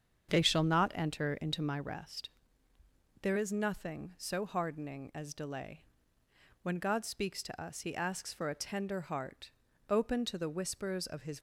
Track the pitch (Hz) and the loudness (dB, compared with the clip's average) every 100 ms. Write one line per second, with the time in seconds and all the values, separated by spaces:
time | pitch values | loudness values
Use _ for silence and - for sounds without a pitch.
0 | _ _ - 175 160 160 160 165 190 - | _ _ 4 6 6 6 6 6 6 4
1 | 156 - 147 - 156 151 151 143 139 147 | 0 2 0 0 -2 0 0 -2 -4 -8
2 | 165 - - _ _ _ _ - - _ | -8 -10 -12 _ _ _ _ -20 -20 _
3 | _ - 196 202 208 208 214 185 175 151 | _ -4 0 2 2 2 0 0 -6 -6
4 | 147 180 - 180 202 185 170 151 147 139 | -10 -8 -2 -2 0 0 0 -2 -6 -6
5 | 135 151 151 - 147 139 - - - _ | -8 -8 -8 -6 -6 -6 -8 -12 -20 _
6 | _ _ _ _ - _ 180 175 196 226 | _ _ _ _ -20 _ -4 0 2 0
7 | 220 - 196 - - - 165 - 170 - | 0 -2 -2 -2 -8 -8 -8 -6 -4 0
8 | 180 190 - - 156 147 - 202 196 196 | -2 -2 -8 -2 -2 -2 -4 -2 0 -2
9 | 160 147 131 - - _ _ _ - 208 | -2 -4 -4 -10 -20 _ _ _ 4 4
10 | 233 247 233 185 165 160 185 - 196 185 | 4 0 0 0 -2 0 -2 -2 -2 -2
11 | 170 151 160 139 | -2 -6 -6 -8